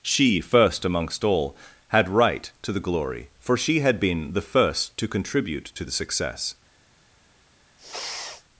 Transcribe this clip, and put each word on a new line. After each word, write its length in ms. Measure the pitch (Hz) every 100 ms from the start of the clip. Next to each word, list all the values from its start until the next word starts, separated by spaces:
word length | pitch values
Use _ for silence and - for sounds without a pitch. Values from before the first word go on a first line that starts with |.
She, 380 | - - 131 92
first 420 | - 120 101 -
amongst 400 | 92 87 80 -
all, 320 | 107 90 69 - - _ _
had 200 | 110 92
right 420 | 104 117 71 - _
to 80 | -
the 80 | 98
glory, 500 | 92 85 67 60 64 _
for 200 | - 123
she 240 | - 156
had 180 | 139 107
been 340 | 98 85 76
the 80 | 92
first 560 | - 131 92 - - -
to 100 | 110
contribute 680 | 104 - 139 101 71 -
to 120 | -
the 80 | 80
success. 640 | - 78 - 71 - - - _ _ _ _ _ _ _ _ _ _ _ _ - - - - - - _